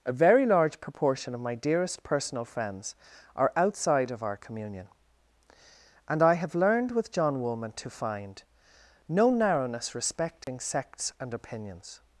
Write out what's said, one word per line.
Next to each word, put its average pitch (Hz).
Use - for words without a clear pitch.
A 127
very 196
large 170
proportion 135
of 120
my 120
dearest 160
personal 135
friends 104
are -
outside 160
of 117
our 104
communion; 104
and 156
I 165
have 170
learned 220
with 233
John 147
Woolman 113
to -
find 101
"no 208
narrowness 156
respecting 127
sects -
and 123
opinions." 104